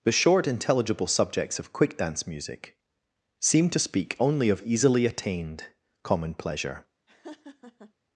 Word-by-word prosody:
The 115 - +3
short 170 +8 +5
intelligible 120 -3 0
subjects - - 0
of - - -13
quick - - +1
dance 80 -1 -4
music 75 -5 -11 0.6
seem 160 +3 +4
to 160 - -1
speak 95 - -1
only 130 -2 +2
of 100 -3 0
easily 120 +1 +3
attained 85 -8 -5 0.4
common 80 0 -2
pleasure. - - -7
115 Hz, 125 wpm, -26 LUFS, 90-140 Hz, 0.6 s, short